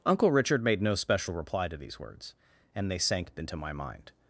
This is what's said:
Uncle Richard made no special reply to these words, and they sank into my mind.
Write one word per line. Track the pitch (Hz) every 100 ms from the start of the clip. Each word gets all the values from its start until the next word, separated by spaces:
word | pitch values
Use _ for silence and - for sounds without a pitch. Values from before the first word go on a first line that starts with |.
Uncle | - 190 208
Richard | 139 127 139
made | 113 101
no | 107
special | 101 - 101 -
reply | 85 78 95 87
to | 80
these | 69 -
words, | 58 - - _ _ _ _
and | 104 98
they | 90
sank | - 95 87 -
into | 80 85
my | 76
mind. | 71 69 - - _